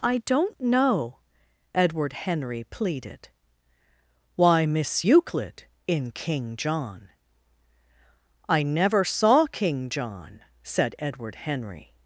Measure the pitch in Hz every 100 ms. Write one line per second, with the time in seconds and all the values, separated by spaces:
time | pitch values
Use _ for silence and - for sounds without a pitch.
0 | 240 247 - 262 392 - 247 247 269 190
1 | 120 - _ _ _ _ _ 180 180 160
2 | 143 - - 165 127 117 113 - 202 143
3 | 107 - - _ _ _ _ _ _ _
4 | _ _ _ - 175 165 156 156 147 -
5 | 180 330 - 151 98 - - _ - 160
6 | 123 - - 147 117 113 151 160 120 95
7 | 98 _ _ _ _ _ _ _ _ _
8 | _ _ _ _ - 160 147 156 196 208
9 | 185 - 214 269 311 - 190 139 127 143
10 | 120 98 85 98 _ _ - - 123 -
11 | 147 131 113 - 151 135 110 85 - _